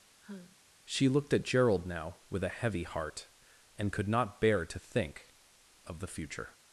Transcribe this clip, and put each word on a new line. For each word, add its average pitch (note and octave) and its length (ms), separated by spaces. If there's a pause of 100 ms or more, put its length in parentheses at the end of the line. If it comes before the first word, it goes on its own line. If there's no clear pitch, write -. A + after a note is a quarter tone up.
(880)
She - 200
looked C#3+ 260
at G#2 100
Gerald G#2+ 440
now E2+ 300 (120)
with F#2 140
a F2+ 40
heavy F#2 360
heart - 440 (500)
and G#2 160
could G2+ 160
not A2+ 320
bear G#2 240
to - 120
think - 560 (520)
of E2 140
the F#2 80
future. - 460 (200)